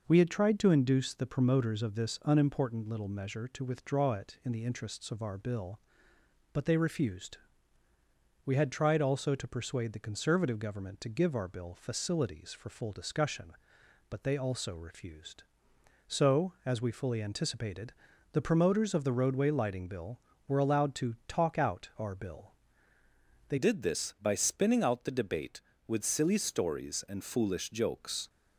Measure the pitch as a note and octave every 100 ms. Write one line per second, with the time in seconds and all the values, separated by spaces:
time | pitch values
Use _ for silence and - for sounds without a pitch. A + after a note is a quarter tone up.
0 | - E3+ E3+ - G#3 G#3 G3 D3+ B2+ C3
1 | C3 - B2 - B2 C3+ A#2 G#2+ A2+ G#2
2 | A2+ - - D3+ C#3+ - C3 A2+ G#2+ A2+
3 | G2+ G2+ G2 A2 B2 - B2+ B2 - C#3
4 | C#3 G2+ - - C3 A2+ A#2+ A#2+ G#2+ -
5 | - A2 G#2+ G2 B2 A#2+ F2+ A2 _ _
6 | _ _ _ _ _ D3 D3+ D#3+ E3 -
7 | C3 F2+ - - _ _ _ _ _ _
8 | _ _ _ _ - C3+ C#3+ - D3+ D#3
9 | C#3 C3+ - C#3 - B2+ - C3 A2+ G#2+
10 | - G2+ - F3+ D#3+ A2 G#2+ G2+ F#2+ G2
11 | A#2 A2 F3 B2+ F2+ F2+ F2 F2 - -
12 | - E3+ A#2+ D2+ - - A2+ - A2 F#2+
13 | - - D3 - E2+ - _ _ _ _
14 | _ A2 C#3 C#3+ C3 B2 - E2+ E2 -
15 | F2 D#2 - - _ _ _ _ - _
16 | _ - C#3+ C3+ F#3 - C3 A#2+ A#2+ -
17 | C3 A2+ G#2 G#2 E3 A#2 A2+ E2+ A#2 -
18 | - _ _ D#3 C3+ E3 F3 G3+ G#3+ E3
19 | C#3 B2 C3 C3 C#3+ D3+ G#2+ F#2+ F2+ F#2+
20 | F2 B2 _ _ - C#3 C#3 D3 C#3+ -
21 | B2 A2+ - - E3 D#3+ C3 F2 - -
22 | G#2+ F#2+ F#2+ D2 G2+ _ _ _ _ _
23 | _ _ _ _ _ C#3 F3 G3 F2+ D2
24 | - - G#2 G2+ - - G#3 B3 D3 A#2+
25 | - B2+ G2+ E2 C#2 - _ _ - A2
26 | - - D#3 G3+ - - F2 C#2 C#2+ -
27 | - G2+ - B2 G#2+ F2 - G#2+ G#2 -
28 | - - - _ _